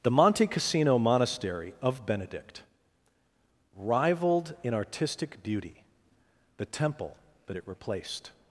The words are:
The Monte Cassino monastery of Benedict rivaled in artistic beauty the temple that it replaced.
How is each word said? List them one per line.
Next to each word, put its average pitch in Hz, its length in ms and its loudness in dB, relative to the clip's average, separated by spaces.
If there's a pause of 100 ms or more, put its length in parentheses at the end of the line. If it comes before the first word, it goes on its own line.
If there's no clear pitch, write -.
The 120 80 4
Monte 202 360 6
Cassino 151 500 2
monastery 113 800 0
of 127 280 -2
Benedict 101 560 -6 (1120)
rivaled 160 880 2
in 120 100 0
artistic 113 680 -4
beauty 98 400 -6 (720)
the 104 100 -6
temple 147 520 -4 (300)
that 92 100 -8
it 90 100 -8
replaced. - 680 -8 (200)